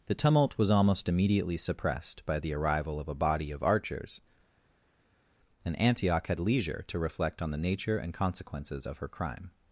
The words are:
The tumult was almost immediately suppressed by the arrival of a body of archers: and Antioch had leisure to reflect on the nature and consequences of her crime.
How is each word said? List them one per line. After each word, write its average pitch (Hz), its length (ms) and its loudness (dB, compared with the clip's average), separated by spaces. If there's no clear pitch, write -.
The 101 80 0
tumult 147 420 4
was 104 140 4
almost 101 360 4
immediately 90 500 2
suppressed - 680 -2
by 78 140 0
the 76 160 -2
arrival 76 440 0
of 73 80 -6
a 76 80 -6
body 76 360 0
of 71 100 -6
archers: - 580 0
and 85 160 -4
Antioch 95 480 2
had 85 140 -2
leisure 98 480 0
to 90 100 -4
reflect 82 420 -2
on 80 100 -2
the 73 120 -4
nature 98 340 -2
and 85 160 -6
consequences 73 720 -4
of 71 140 -8
her 69 100 -8
crime. 85 440 -8